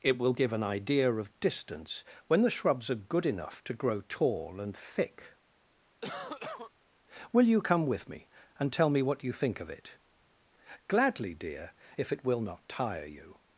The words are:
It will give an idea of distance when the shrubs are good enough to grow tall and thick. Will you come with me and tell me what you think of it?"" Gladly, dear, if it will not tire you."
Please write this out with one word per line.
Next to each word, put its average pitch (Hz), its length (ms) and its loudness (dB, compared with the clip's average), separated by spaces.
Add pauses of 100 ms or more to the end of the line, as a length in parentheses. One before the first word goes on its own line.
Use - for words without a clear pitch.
It 131 160 4
will 123 160 4
give 120 200 2
an 110 100 0
idea 113 500 2
of 107 260 -6
distance - 640 -4 (240)
when 170 140 4
the 240 80 4
shrubs 131 400 0
are 127 60 0
good 160 300 -2
enough 98 400 -4
to - 80 -6
grow 113 280 -2
tall 92 580 -2
and 104 160 -6
thick. - 600 -6 (2000)
Will 240 140 8
you 226 160 6
come 170 240 2
with 113 220 -2
me - 200 -14 (300)
and 143 140 0
tell 156 180 4
me 139 120 4
what 139 220 -2
you 123 80 -4
think 120 280 -2
of 80 100 -10
it?"" - 280 -16 (920)
Gladly, 196 460 2
dear, 78 400 -10 (220)
if 143 160 -2
it - 120 -6
will 123 160 2
not 92 280 -8
tire 95 380 -6
you." 76 320 -18 (180)